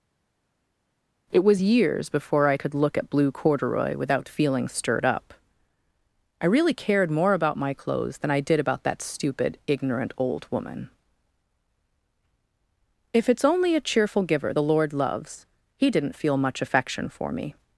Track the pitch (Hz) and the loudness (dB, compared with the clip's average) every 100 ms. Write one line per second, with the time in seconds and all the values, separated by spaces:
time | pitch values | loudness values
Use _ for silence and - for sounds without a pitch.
0 | _ _ _ _ _ _ _ _ _ _ | _ _ _ _ _ _ _ _ _ _
1 | _ _ _ 185 202 202 190 240 165 - | _ _ _ 4 4 4 4 4 2 0
2 | 156 147 - 147 143 139 147 143 147 - | -2 -4 0 2 4 2 -2 0 0 0
3 | - 143 139 - 160 143 123 - 135 143 | -2 0 0 -2 -4 -2 -2 -2 -2 -4
4 | 135 135 - - 147 131 131 - - 113 | -2 -2 -4 -2 0 0 -4 -6 -2 0
5 | 127 117 _ - _ _ _ _ _ _ | 0 -2 _ -20 _ _ _ _ _ _
6 | _ _ _ _ 170 247 339 - - 202 | _ _ _ _ 0 2 2 -2 0 0
7 | 175 151 190 190 156 143 139 135 - 131 | 2 2 2 2 0 -2 -4 -4 -4 -4
8 | 120 - 147 143 143 156 147 131 139 - | -4 -4 -2 -2 2 0 2 -2 -4 -6
9 | - - 147 131 135 - - 139 135 123 | -10 -6 -6 -2 -4 -4 -4 -2 -2 -2
10 | 117 - 127 - - 117 - - 127 _ | -6 -4 -4 -4 -6 -6 -6 -12 -14 _
11 | _ _ _ _ _ _ _ _ _ _ | _ _ _ _ _ _ _ _ _ _
12 | _ _ _ _ _ _ _ _ _ _ | _ _ _ _ _ _ _ _ _ _
13 | _ 226 226 240 277 359 359 320 - 226 | _ 0 2 4 4 4 2 0 0 0
14 | 208 208 180 151 - 151 147 156 156 143 | 2 0 0 0 0 0 2 2 2 0
15 | 135 - - - _ _ _ _ 277 165 | -2 -4 -8 -20 _ _ _ _ 0 2
16 | 143 - 151 139 135 - 131 131 - - | -2 -2 0 2 0 -2 2 2 0 -8
17 | - - - - - - _ | -8 -6 -6 -6 -8 -12 _